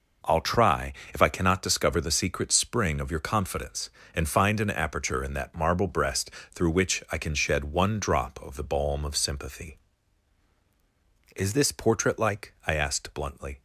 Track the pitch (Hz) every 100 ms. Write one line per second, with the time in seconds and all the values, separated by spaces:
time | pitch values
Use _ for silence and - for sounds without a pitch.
0 | _ _ - 80 - - 110 65 67 -
1 | - - 82 - 92 95 92 - 78 76
2 | 78 - 90 - 78 - - 120 92 71
3 | 69 82 - 110 92 78 - - - -
4 | - - 80 - 98 110 104 - 78 71
5 | - 65 69 69 65 - 80 90 98 82
6 | 69 - - - - - 85 82 90 -
7 | - 80 82 71 - 73 71 85 98 110
8 | 95 76 60 - - 65 64 71 73 71
9 | 73 73 - 69 69 - 85 - _ _
10 | _ _ _ _ _ _ _ _ _ _
11 | _ _ _ - 98 117 143 - 113 113
12 | 127 - 110 101 - _ - 78 71 -
13 | - - 71 - 69 67